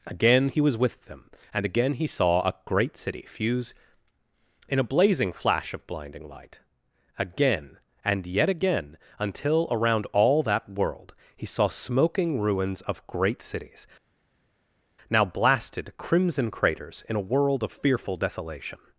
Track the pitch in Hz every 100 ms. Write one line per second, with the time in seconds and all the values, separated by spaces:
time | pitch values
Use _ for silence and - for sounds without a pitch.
0 | - 92 113 127 135 151 147 113 123 -
1 | - 71 - - - 107 98 113 131 131
2 | 156 - 90 87 92 - - 98 113 -
3 | - - - - 107 123 120 - _ _
4 | _ _ _ _ _ _ - 131 117 139
5 | 196 147 101 - 117 80 - - - 82
6 | 71 73 76 69 - - _ _ _ _
7 | _ - 98 - 139 90 69 - _ _
8 | - 101 90 92 165 175 190 127 73 80
9 | - - 104 - 143 160 165 117 117 113
10 | 104 101 113 147 120 104 - 98 90 -
11 | - _ _ _ 107 - 104 - - 123
12 | 165 - 170 135 104 98 95 92 - 95
13 | - 87 95 123 - 95 - - - -
14 | _ _ _ _ _ _ _ _ _ _
15 | _ 110 101 98 117 131 - - - -
16 | - 175 185 147 117 - 90 78 76 -
17 | - 110 95 135 143 135 - - 143 127
18 | - 90 95 - 80 78 - - _